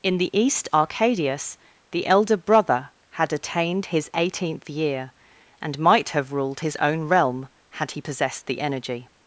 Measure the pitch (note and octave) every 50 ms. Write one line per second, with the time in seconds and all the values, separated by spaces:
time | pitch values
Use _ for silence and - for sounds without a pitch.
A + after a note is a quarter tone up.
0 | - F#3+ F#3 F3 F3+ - - G3+ A3+ C#4 - - - - - D#3 D#3 - - -
1 | A3 A#3+ B3 F#3 D3+ C3+ C3+ D3 - - - _ _ _ _ _ _ _ - E3+
2 | - - F#3 G3 G#3+ G3+ A3 F3+ - - A3 A3 G3+ - B2+ B2 C#3 - _ _
3 | _ _ - - D#3+ D3+ D#3 D3 - - - F3 E3+ E3+ F3 G3 F#3+ - F3 D#3+
4 | D3 - - E3 E3+ F3+ - - F#3 E3 D#3 C#3 - - C#3+ D3+ D#3+ D3 C#3 C3
5 | C3 C3 _ _ _ _ - _ _ _ _ _ - D#3 C#3 C#3+ D#3+ E3+ G#3 -
6 | - - - D3+ C3+ C3 C#3+ C#3 C3+ C3+ C#3 - - D#3 D3 - - D3 D#3 E3
7 | D#3+ D3+ F3+ F3+ D3+ B2+ B2 C3 C3 - _ _ _ _ - - D#3 - - D3+
8 | - - C#3 - C#3+ C3 - - - - C3 B2+ D3 D3 C#3 C3 - - B2 A#2+
9 | B2 _ _ _ _